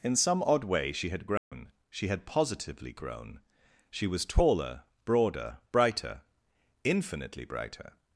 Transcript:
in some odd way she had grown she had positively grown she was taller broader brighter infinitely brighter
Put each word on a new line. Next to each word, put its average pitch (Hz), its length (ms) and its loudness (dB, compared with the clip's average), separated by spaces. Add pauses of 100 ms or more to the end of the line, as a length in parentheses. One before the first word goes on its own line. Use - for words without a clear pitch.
in 127 120 2
some 180 300 2
odd 143 200 4
way 78 300 0
she - 160 -4
had 85 180 -4
grown 82 440 -4 (200)
she - 200 -4
had 95 180 -2
positively 101 680 -2
grown 57 460 -10 (520)
she - 160 -2
was 90 180 0
taller 78 580 4 (220)
broader 92 520 0 (140)
brighter 120 500 2 (640)
infinitely 80 580 -2
brighter 58 540 -10 (180)